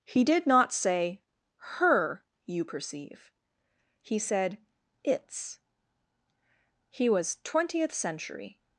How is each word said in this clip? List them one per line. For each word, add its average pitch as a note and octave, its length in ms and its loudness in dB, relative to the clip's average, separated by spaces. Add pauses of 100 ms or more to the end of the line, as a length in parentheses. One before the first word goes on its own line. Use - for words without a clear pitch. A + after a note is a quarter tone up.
He B3+ 200 2
did E4 240 4
not B3+ 260 4
say" F3+ 480 -2 (360)
her," G3 640 0 (220)
you F3 200 -4
perceive. - 680 -12 (680)
He - 160 -4
said" G3 400 -2 (460)
its." - 560 -4 (1300)
He B3 200 0
was F#3 340 0
twentieth D#4+ 500 0
century. F3+ 680 -8 (180)